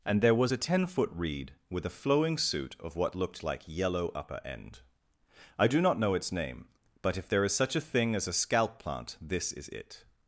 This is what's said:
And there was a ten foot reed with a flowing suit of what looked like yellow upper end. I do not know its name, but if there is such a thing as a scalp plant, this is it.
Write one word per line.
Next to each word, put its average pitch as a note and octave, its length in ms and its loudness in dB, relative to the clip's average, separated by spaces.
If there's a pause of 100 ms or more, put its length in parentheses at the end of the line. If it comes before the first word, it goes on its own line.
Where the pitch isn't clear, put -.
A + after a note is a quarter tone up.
And G#3 160 4
there A2+ 140 8
was B2 160 4
a B2+ 80 0
ten F3+ 300 0
foot C3 260 0
reed D2+ 380 -4 (180)
with F2+ 160 -4
a F2+ 100 -4
flowing D3+ 420 2
suit C#2+ 420 -4
of D#2+ 160 -10
what E2+ 200 0
looked F#2 280 -4
like D2 220 -4
yellow F2 500 -2
upper - 300 -8
end. A1 340 -12 (800)
I G#2 100 6
do C#3 140 4
not F3+ 180 4
know G#2 140 2
its - 180 -2
name, C2+ 360 -6 (340)
but F2+ 160 0
if F#2 100 -8
there G2+ 160 4
is G2+ 100 2
such - 220 0
a D#3+ 60 2
thing A#2 340 0
as F#2+ 120 -2
a F2+ 60 -4
scalp A2+ 460 0
plant, B1 420 -8
this E2+ 300 -4
is - 180 -12
it. - 360 -14 (220)